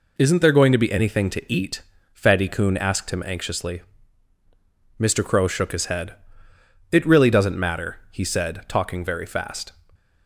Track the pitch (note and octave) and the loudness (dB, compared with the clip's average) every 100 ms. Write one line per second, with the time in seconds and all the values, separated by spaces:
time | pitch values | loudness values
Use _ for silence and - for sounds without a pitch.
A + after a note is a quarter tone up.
0 | _ - C#3 F3 E3 C#3+ C3+ B2+ A2+ F#2+ | _ 0 2 4 4 6 6 4 2 0
1 | G2+ A2 F#2+ - - A#2 - - _ _ | 0 0 -2 -4 -4 -6 -4 -12 _ _
2 | _ _ A2+ F#2+ F#2+ - G2+ F#2+ F#2+ F#2+ | _ _ 2 2 0 0 0 0 -2 -4
3 | - F2+ F#2+ F2+ - - F2+ F2 _ _ | -6 -10 -8 -10 -8 -8 -8 -10 _ _
4 | _ _ _ _ _ _ _ _ _ - | _ _ _ _ _ _ _ _ _ -2
5 | A2 - G2 G#2 F#2 - F#2 F2 - F2+ | 0 0 2 2 2 -2 -4 -4 -6 -6
6 | E2 - - - - _ _ _ _ E3+ | -8 -14 -20 -20 -20 _ _ _ _ 0
7 | D#3+ D#3+ B2+ G#2+ G2 F2+ F2 E2+ E2+ - | 4 6 6 4 2 -4 -6 -6 -10 -14
8 | - - F#2 F#2+ E2+ D#2+ - G#2 F2+ F2+ | -16 -8 -4 -4 -6 -8 -4 -4 -2 -6
9 | F2+ E2+ E2+ F#2 F2 - - _ _ _ | -6 -8 -6 -8 -8 -12 -16 _ _ _
10 | _ _ | _ _